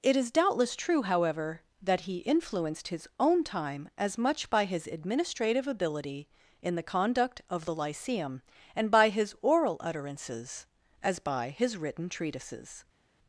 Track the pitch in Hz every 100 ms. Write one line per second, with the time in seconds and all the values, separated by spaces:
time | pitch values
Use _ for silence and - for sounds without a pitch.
0 | 254 269 240 311 381 294 240 - - 330
1 | 196 180 170 156 156 160 _ _ 190 180
2 | 190 180 - 320 - 190 160 160 - 170
3 | - - 285 359 311 196 147 143 151 -
4 | 202 214 247 311 - 214 196 180 - 160
5 | 170 254 349 - 226 247 269 233 170 151
6 | 143 139 143 _ _ _ 175 170 165 185
7 | 208 247 247 - - 175 160 160 151 147
8 | - 233 143 131 _ - - - 220 220
9 | 220 202 208 - 254 330 269 160 165 160
10 | 143 143 - 117 123 - - _ _ _
11 | - 180 - 131 120 143 247 208 151 -
12 | 175 - 160 135 - - - - - _
13 | _ _